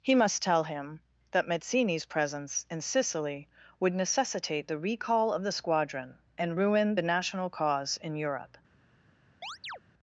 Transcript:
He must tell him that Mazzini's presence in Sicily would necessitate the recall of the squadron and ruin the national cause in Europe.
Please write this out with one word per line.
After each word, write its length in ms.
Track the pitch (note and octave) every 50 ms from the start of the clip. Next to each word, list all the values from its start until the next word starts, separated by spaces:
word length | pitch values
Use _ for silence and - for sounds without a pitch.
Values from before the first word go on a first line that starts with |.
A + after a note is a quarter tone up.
| _
He 120 | - C4
must 260 | B3+ A3 G3 - -
tell 220 | - G3 F3 E3 D#3
him 380 | D#3 D3+ C#3+ C#3 D3 D#3 D#3+ _ _ _ _ _ _
that 180 | - F#3 E3
Mazzini's 580 | D#3+ E3+ E3 - - A#3 B3+ B3 G3+ E3 D#3 -
presence 600 | _ - D#3+ D3 C#3+ D3 C#3+ C#3+ C#3 - - - _
in 100 | E3+ E3
Sicily 680 | - - - C4 B3 - - D#3+ D3+ D3 C#3+ C#3+ D3 _ _ - - - - _
would 140 | F#3 F#3 F3+
necessitate 760 | F#3 F#3 - - C4+ B3+ - - F#3+ - - D#3 D3 D3
the 120 | - D#3+ D3
recall 540 | D#3+ G3+ A#3 - - - A#3 A3+ A3 A3+
of 100 | - F3
the 80 | F#3+ G#3
squadron 680 | - - - F3+ D#3+ D#3 D3+ D3 - C3+ B2+ B2+ - - _ _ _
and 220 | - F3 F3 E3
ruin 400 | F3 G3 G#3 G#3 G#3+ G#3+ G#3 G#3+
the 80 | G3 E3
national 460 | E3 E3+ F3+ F3+ - - F#3+ F#3 F3+
cause 480 | - - D#3 D3+ C#3+ C#3 C#3 C#3 -
in 180 | - - D#3+ D3+
Europe. 420 | D3+ D3+ D3 C#3 B2+ A#2+ - - - _ _ _ _ _ _ _ _ _ _ _ _ _ _ _ _ - G#5 - - - - - - _ _ _ _ _